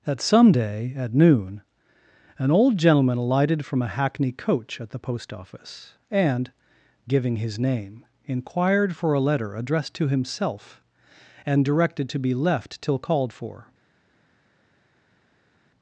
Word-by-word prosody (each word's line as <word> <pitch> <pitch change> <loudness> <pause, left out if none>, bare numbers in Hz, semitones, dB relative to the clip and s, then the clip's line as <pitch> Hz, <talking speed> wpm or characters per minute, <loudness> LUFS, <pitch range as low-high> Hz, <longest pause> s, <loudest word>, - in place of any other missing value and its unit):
That 140 -4 -3
some 225 - +7
day 115 - -1
at 125 -3 -6
noon, 120 - +4 0.8
an 135 +1 0
old 220 - +5
gentleman 145 -7 +4
alighted 140 +4 0
from 130 -3 -2
a 120 - -3
hackney 135 +3 -2
coach 120 -1 -4
at 115 -2 -12
the 130 - -8
post 120 -1 -8
office, 95 +1 -16 0.2
and, 135 -11 0 0.6
giving 125 -2 0
his 110 0 -6
name, 120 -2 -4 0.2
inquired 180 +8 0
for 160 -2 -1
a 140 - +2
letter 135 -7 -1
addressed 140 +7 -4
to 160 - -1
himself, 135 -1 -4 0.6
and 140 -1 +2
directed 150 -2 0
to 145 +1 -5
be 130 -1 -1
left 145 -3 -2
till 145 -3 -1
called 135 -8 -2
for. - - -14
135 Hz, 135 wpm, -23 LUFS, 120-155 Hz, 0.8 s, some